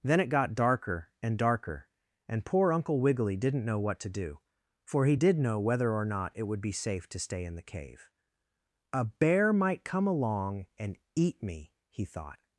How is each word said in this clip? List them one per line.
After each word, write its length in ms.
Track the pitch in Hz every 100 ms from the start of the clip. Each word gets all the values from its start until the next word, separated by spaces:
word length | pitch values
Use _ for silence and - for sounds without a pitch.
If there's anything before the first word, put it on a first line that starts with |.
Then 160 | 127 165
it 80 | 127
got 280 | 143 131
darker 580 | 110 120 127 - 85 - _
and 160 | 113 110
darker, 520 | 117 117 - 71 - _ _ _ -
and 180 | 113
poor 280 | - 185 190
Uncle 260 | 165 160 143
Wiggily 380 | 135 123 107 98
didn't 280 | 127 135
know 140 | 113 107
what 200 | 104 95
to 80 | 104
do, 300 | 98 85 73 _ _ _ _
for 220 | - 147
he 100 | 135
did 240 | 143 175 165
know 220 | 127 107
whether 320 | 104 123 120
or 120 | 107
not 280 | 107 101 90
it 100 | 101
would 180 | 104 107
be 100 | 104
safe 360 | 95 113 92 -
to 100 | 92
stay 240 | - 92
in 120 | 87 85
the 60 |
cave. 480 | - 85 69 58 - _ _ _ _ _ _ _ _
"A 120 | 131
bear 480 | 117 _ 156 185 214
might 320 | 208 190 180
come 240 | - 185 196
along 580 | 170 117 104 98 98 95 _
and 200 | 104 90 _
eat 280 | - 170 -
me," 320 | 101 80 76 _ _
he 140 | -
thought. 360 | 101 90 73 - _